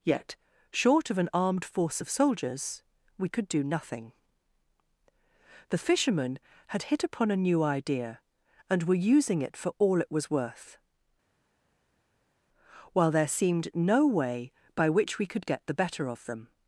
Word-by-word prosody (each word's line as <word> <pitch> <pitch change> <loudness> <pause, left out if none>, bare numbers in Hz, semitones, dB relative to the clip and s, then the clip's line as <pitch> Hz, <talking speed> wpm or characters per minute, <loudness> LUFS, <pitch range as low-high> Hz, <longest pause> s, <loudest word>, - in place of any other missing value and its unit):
Yet, - - -1 0.4
short 280 +4 +4
of 230 - -1
an 175 - +1
armed 185 +1 +1
force 170 -6 -2
of - - -9
soldiers, 230 - 0 0.3
we 190 -2 -2
could 205 +3 -4
do 150 -3 +1
nothing. 140 -6 -6 1.6
The - - 0
fishermen 170 - +1 0.3
had 205 - -4
hit 300 +2 -1
upon 235 -10 0
a 200 - +1
new 180 -3 +3
idea 135 -5 -2 0.5
and 185 -2 +2
were 185 +2 +2
using 245 - +5
it 130 - -6
for 180 - -4
all 190 -4 +4
it 165 - -3
was 155 -1 -3
worth, 130 -6 -4 2.2
while 170 -3 +4
there 155 -1 +3
seemed 170 +3 +1
no 215 - +5
way 130 - -1 0.2
by 160 -2 +3
which 215 +8 +1
we 205 - -1
could 225 -3 -6
get - - -4
the 155 +1 -5
better 165 -7 -1
of 120 - -10
them. 115 -1 -10
175 Hz, 155 wpm, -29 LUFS, 145-205 Hz, 2.2 s, using